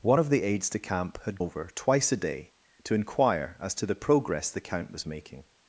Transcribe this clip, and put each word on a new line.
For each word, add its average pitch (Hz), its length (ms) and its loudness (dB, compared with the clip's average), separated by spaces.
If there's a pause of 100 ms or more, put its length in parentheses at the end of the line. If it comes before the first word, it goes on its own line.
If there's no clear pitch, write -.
One 123 180 6
of 156 120 4
the 139 140 4
aides 101 260 0
de 107 100 -4
camp 90 460 -2
had 98 160 -6
over, 85 380 -4
twice 135 360 2
a 127 60 2
day, 76 360 -6 (320)
to 110 100 0
inquire 104 640 2
as 95 160 -6
to - 100 -4
the 98 80 -2
progress 107 560 2
the - 120 -6
count 87 300 -6
was - 140 -10
making. 76 380 -12 (240)